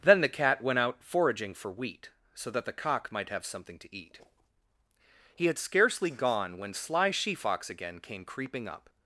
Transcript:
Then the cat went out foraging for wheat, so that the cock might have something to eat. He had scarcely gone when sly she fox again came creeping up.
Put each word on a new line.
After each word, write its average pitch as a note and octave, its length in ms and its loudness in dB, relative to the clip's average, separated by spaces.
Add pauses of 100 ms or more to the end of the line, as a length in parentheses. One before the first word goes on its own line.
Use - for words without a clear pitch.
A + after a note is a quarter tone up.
Then F#3+ 200 10
the C#3 80 2
cat C3+ 320 2
went B2+ 180 2
out B2 240 2
foraging A2 500 2
for - 180 -8
wheat, F#2+ 400 -10 (240)
so - 160 -8
that A#2 140 -2
the A2 80 -8
cock - 380 -4
might G#2 180 -4
have G2 160 -6
something F2+ 340 -12
to - 160 -18
eat. E2+ 240 -14 (1160)
He E3+ 120 2
had D#3 100 2
scarcely G3 540 2
gone A2 480 0
when G2+ 140 -8
sly F3 360 0
she G3 240 -2
fox - 360 -2
again F2 300 -10
came F#2+ 260 -12
creeping C3 420 -8
up. - 240 -14 (140)